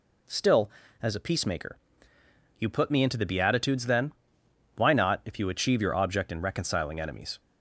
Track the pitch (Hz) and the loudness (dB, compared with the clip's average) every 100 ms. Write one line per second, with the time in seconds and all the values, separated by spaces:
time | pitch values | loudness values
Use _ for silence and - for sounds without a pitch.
0 | _ _ _ - 202 131 104 - - _ | _ _ _ 0 4 4 4 -8 -20 _
1 | 117 104 - 170 - 85 - - _ _ | -4 -4 -2 -2 -2 -4 -8 -16 _ _
2 | _ _ _ _ _ _ 110 - 147 143 | _ _ _ _ _ _ -4 0 0 2
3 | 131 123 90 92 95 120 139 135 120 120 | 2 0 -2 2 2 2 0 -2 0 0
4 | 143 - _ _ _ _ _ - 123 139 | 0 -8 _ _ _ _ _ 0 4 4
5 | 92 98 - - 95 87 - 123 95 87 | 2 0 -6 -4 -4 -2 0 2 0 0
6 | 95 98 90 82 92 - 92 87 73 80 | 0 -2 -4 -4 -4 -4 -4 -4 -4 -6
7 | 80 53 - - _ _ | -8 -10 -14 -16 _ _